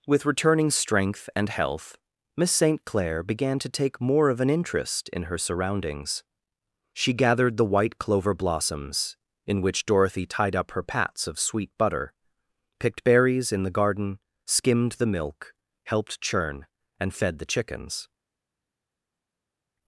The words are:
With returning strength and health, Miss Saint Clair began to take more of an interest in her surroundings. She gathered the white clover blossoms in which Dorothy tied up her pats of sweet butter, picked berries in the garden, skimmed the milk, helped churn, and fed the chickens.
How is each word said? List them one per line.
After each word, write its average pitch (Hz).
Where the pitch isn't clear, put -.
With 143
returning 156
strength -
and 101
health, 78
Miss 175
Saint 156
Clair 82
began 131
to 135
take 139
more 139
of 120
an 131
interest -
in 87
her 85
surroundings. 85
She -
gathered 120
the 117
white 101
clover 101
blossoms 78
in 101
which 92
Dorothy 95
tied 98
up 90
her 92
pats -
of 80
sweet -
butter, 80
picked -
berries 127
in 98
the 92
garden, 101
skimmed 120
the 120
milk, 82
helped -
churn, 76
and 95
fed 87
the -
chickens. -